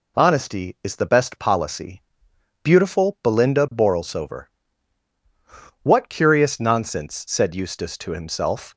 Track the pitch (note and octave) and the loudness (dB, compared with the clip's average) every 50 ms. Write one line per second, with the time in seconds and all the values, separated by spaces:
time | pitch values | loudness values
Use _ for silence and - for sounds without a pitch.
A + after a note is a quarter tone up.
0 | _ _ _ B2 D3 F3+ E3 C3 - - A2+ F#2+ F2+ F2+ - _ - G2 - _ | _ _ _ 2 2 2 2 0 -2 -6 -8 -8 -8 -8 -12 _ -10 -10 -4 _
1 | G2+ E2+ A#2+ B2 B2+ - - _ - A2+ G2+ F2+ E2+ - - - - F#2+ F#2 - | 0 2 2 2 2 0 -12 _ 0 0 0 0 0 -6 -8 -12 -12 -14 -16 -20
2 | _ _ _ _ _ _ _ _ _ _ _ _ _ D3 E3+ F3+ F#3+ F#3 - G3+ | _ _ _ _ _ _ _ _ _ _ _ _ _ 4 4 4 4 4 0 0
3 | F#3+ G3 - _ - A#2+ A2 A2 A#2+ C3+ C#3 C#3+ D3 C#3+ A#2 A2+ A2 G2+ F2+ E2+ | 0 0 -2 _ -2 0 2 4 2 2 2 0 0 0 0 2 2 2 2 0
4 | E2+ - - E2+ D#2 C#2+ - C2 C2+ _ _ _ _ _ _ _ _ _ _ _ | -4 -6 -8 -8 -8 -8 -12 -16 -16 _ _ _ _ _ _ _ _ _ _ _
5 | _ _ _ _ _ _ _ _ _ _ - - - - _ _ _ C#3 G3 C4 | _ _ _ _ _ _ _ _ _ _ -20 -20 -20 -20 _ _ _ 2 2 2
6 | - _ - - E3 D#3 D#3 D3 D3 C#3 - - A2+ A2+ A#2 A#2 A2 - - F2 | 2 _ -2 2 2 4 4 4 2 0 0 -2 0 0 0 0 -2 -4 -8 -8
7 | D2 D2 - - - - - - A2 F2+ D#2+ F#2 F#2+ - - - F2 E2 - - | -8 -8 -12 -16 -10 -8 -2 -2 -2 -2 -2 -6 -8 -8 -8 -10 -10 -10 -10 -12
8 | - F#2+ E2 E2 E2 D#2+ - - E2+ D#2 G2+ B2 - - _ | -10 -8 -8 -8 -8 -10 -6 -4 -4 -4 -4 -6 -8 -20 _